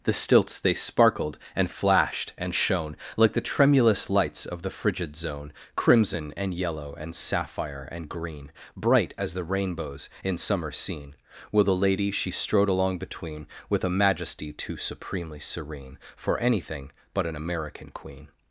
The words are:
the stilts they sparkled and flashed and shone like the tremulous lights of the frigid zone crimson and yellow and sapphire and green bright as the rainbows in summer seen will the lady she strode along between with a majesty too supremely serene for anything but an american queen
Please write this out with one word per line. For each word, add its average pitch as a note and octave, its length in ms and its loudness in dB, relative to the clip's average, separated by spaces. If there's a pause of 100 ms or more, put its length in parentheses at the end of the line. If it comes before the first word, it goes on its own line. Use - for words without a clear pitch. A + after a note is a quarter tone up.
the G#2+ 100 4
stilts - 460 6
they - 140 2
sparkled E2+ 640 4 (180)
and F#2 140 0
flashed - 680 2
and F2+ 180 -4
shone D#2+ 420 -2 (200)
like A2 160 6
the A#2+ 80 0
tremulous C3+ 680 4
lights F#2+ 360 0
of E2+ 180 -8
the F#2+ 80 -4
frigid E2+ 440 -4
zone D2+ 380 -6 (220)
crimson G2+ 600 4
and G2 180 -4
yellow D#2+ 440 -4
and E2 180 -6
sapphire D#2 760 0
and E2 180 -10
green D#2+ 420 -8 (240)
bright A2 420 2
as F#2+ 160 -2
the F2+ 100 -4
rainbows E2 680 -4 (140)
in F#2 160 -2
summer E2+ 320 2
seen C#2+ 440 -2 (360)
will G#2 120 4
the F#2+ 120 4
lady G2 340 0
she G2 220 -4
strode G2+ 380 2
along F#2+ 280 2
between D#2+ 480 -8 (240)
with G2 140 0
a F2+ 80 0
majesty F2+ 600 0
too - 260 -6
supremely D#2+ 640 -4
serene C#2+ 600 -6 (160)
for - 240 -2
anything D#2+ 520 -4 (220)
but F2 140 -2
an E2 80 -4
american D#2+ 560 -6
queen D2 380 -14 (220)